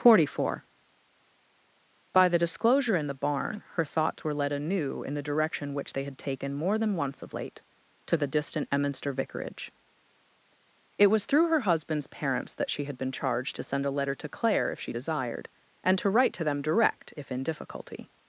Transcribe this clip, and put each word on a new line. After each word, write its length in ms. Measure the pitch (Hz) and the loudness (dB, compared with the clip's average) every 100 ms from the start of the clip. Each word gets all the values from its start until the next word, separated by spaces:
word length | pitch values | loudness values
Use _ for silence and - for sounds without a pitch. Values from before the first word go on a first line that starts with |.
Forty 360 | 240 214 151 - | 10 8 6 0
four 280 | 135 - _ _ _ _ _ _ _ _ _ _ _ _ _ _ _ | -4 -4 _ _ _ _ _ _ _ _ _ _ _ _ _ _ _
By 160 | 185 180 | 4 4
the 120 | 170 | 4
disclosure 560 | 170 - 226 277 233 | 0 2 4 4 2
in 100 | 180 | 0
the 160 | 147 139 | -2 -2
barn 400 | 147 143 135 208 - | -2 0 -2 -6 -6
her 120 | - | -4
thoughts 380 | 156 - 156 - | -2 0 0 -2
were 100 | 156 | -4
led 180 | 147 143 | -2 -2
anew 520 | 143 147 190 143 131 | -2 -2 -2 -2 -4
in 100 | - | -4
the 80 | 147 | -4
direction 540 | 143 147 156 - 143 | -2 -2 -2 -2 -4
which 180 | 139 139 | -4 -4
they 120 | 139 | -6
had 120 | 139 139 | -6 -6
taken 380 | - 135 139 | -6 -4 -4
more 240 | 143 170 214 | -2 0 0
than 160 | 220 | 0
once 260 | 185 139 135 | 0 -2 -4
of 140 | - | -8
late, 300 | - 127 - _ _ _ _ - | -6 -8 -12 _ _ _ _ -2
to 100 | 151 | 0
the 120 | 143 | 2
distant 420 | 151 151 156 135 | 0 0 -4 0
Emminster 420 | 143 143 139 143 | 0 0 -2 -4
Vicarage. 600 | 131 - - - - - _ _ _ _ _ _ _ _ _ _ _ _ - | -4 -4 -6 -8 -8 -14 _ _ _ _ _ _ _ _ _ _ _ _ 4
It 100 | 202 | 4
was 180 | 214 | 4
through 240 | - 285 339 | 4 4 4
her 180 | 320 202 | 2 4
husband's 400 | 165 - 151 - | 0 0 -4 -4
parents 480 | - 143 123 - | -4 -2 -2 -4
that 160 | - 139 | -6 -4
she 140 | - | -2
had 120 | 139 131 | -6 -4
been 140 | 131 | -4
charged 460 | - 135 120 131 - | -2 -2 0 -2 -6
to 60 | |
send 220 | 135 139 | -4 -2
a 60 | 139 | 0
letter 240 | 139 139 | -2 -2
to 140 | 135 147 | -4 -8
Clare 420 | - 226 165 123 | -2 0 2 0
if 80 | - | -4
she 140 | - | -6
desired; 580 | 120 143 156 123 - - _ _ _ | -6 -4 -4 -4 -6 -10 _ _ _
and 160 | 185 185 | 0 2
to 100 | 202 | 4
write 240 | 208 262 | 4 2
to 100 | - | 0
them 180 | 151 143 | -2 0
direct 520 | 147 185 190 - - | 0 2 2 0 -14
if 160 | - 139 | -14 -6
in 140 | 127 | -2
difficulty. 680 | 135 156 - - - - - _ | -2 -4 -10 -10 -10 -12 -12 _